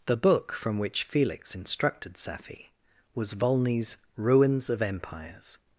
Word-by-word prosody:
"The 120 - +2
book 185 +11 +4
from 110 -2 -3
which 105 -1 -2
Felix 140 -9 -1
instructed 95 - -3
Safie - - -11 0.4
was 110 -2 -4
Volney's 120 0 +1 0.2
'Ruins 130 +3 +5
of 115 -2 -2
Empires.' 85 -5 -7
115 Hz, 125 wpm, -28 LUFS, 105-130 Hz, 0.4 s, Ruins